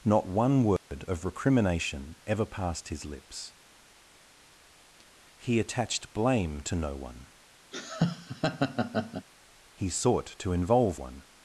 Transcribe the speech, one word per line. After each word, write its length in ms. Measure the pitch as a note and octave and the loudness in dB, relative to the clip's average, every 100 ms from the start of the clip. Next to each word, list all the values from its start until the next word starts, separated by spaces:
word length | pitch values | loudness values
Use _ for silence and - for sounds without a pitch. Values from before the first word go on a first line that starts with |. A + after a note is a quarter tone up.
Not 220 | A2 G#2 | 6 4
one 380 | F#2+ F#2 B2 C#3 | 4 2 4 4
word 400 | A2 F2+ - C#2+ - | 4 2 0 -10 -4
of 180 | F2+ | -2
recrimination 920 | F#2 - C3+ C3 G2 E2+ - C#2+ C#2+ E2 | -2 0 2 4 4 2 -2 -6 -10 -12
ever 180 | - G#2+ | -4 -2
passed 440 | G#2+ - F#2 E2 - | -2 -2 -4 -4 -8
his 180 | D#2 | -10
lips. 480 | D2+ C#2 - - - - - - - - - - - - - - - - - - - - - - | -8 -12 -14 -14 -14 -18 -20 -20 -20 -20 -20 -20 -20 -20 -20 -20 -20 -20 -20 -20 -20 -20 -20 -8
He 220 | - A#2 | 2 2
attached 560 | G#2 - A2 - - | 2 -2 -2 -4 -4
blame 480 | G#2 A#2+ B2 E2 D2+ | 0 2 4 2 -4
to 140 | - F2 | -2 -2
no 180 | D2+ | -2
one. 320 | C#2 C2 A#1+ B1+ - - - - - - E5 - - - - D#3 - C#3 - - A2 G#2+ - - - - - - - | -6 -10 -14 -18 -20 -20 -20 -16 -14 -12 0 0 0 -14 -4 -4 -2 -2 -2 -2 -2 -4 -10 -12 -20 -20 -20 -20 -6
He 120 | F#2+ | -4
sought 480 | - B2 F#2 - - | 2 2 2 -2 -8
to 140 | F#2+ | -2
involve 460 | F2 F2+ B2 A2 | 0 4 4 4
one. 280 | D2+ B1+ C2+ - - | 0 -10 -12 -18 -20